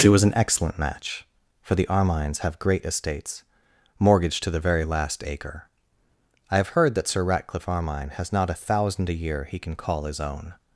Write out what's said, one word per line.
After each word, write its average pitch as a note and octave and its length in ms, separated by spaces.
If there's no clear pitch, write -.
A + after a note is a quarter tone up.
It G#2 60
was G2+ 140
an G#2 120
excellent - 440
match, - 480
for - 140
the F#2 120
Armines E2+ 520
have D#2 180
great F#2+ 280
estates, - 580
mortgaged G2 420
to - 80
the E2 100
very E2 240
last D#2 400
acre. D2 460
I F#2+ 80
have G2 120
heard D#3 260
that F#2+ 120
Sir F#2 160
Ratcliffe F2+ 460
Armine D#2 440
has - 200
not F#2+ 160
a F2+ 60
thousand G2+ 540
a F2 40
year D#2 300
he F2+ 160
can D#2+ 160
call D#2 300
his D2 140
own. D2+ 360